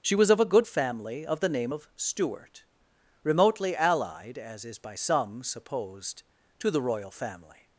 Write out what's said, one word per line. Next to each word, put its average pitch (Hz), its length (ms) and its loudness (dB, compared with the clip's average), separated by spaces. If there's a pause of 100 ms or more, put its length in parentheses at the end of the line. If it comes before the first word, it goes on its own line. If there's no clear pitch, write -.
She - 140 0
was 202 140 6
of 208 100 8
a 226 60 6
good 214 220 6
family, 123 600 -4
of 151 140 -2
the 190 80 2
name 127 240 -2
of 147 260 -8
Stuart; - 680 -6 (580)
remotely 185 500 2
allied, 123 640 0
as 113 300 -12
is 113 120 -12
by 104 180 -14
some 120 500 0
supposed, 98 760 -8 (360)
to 220 100 0
the 151 120 2
royal 107 320 -4
family. 87 640 -12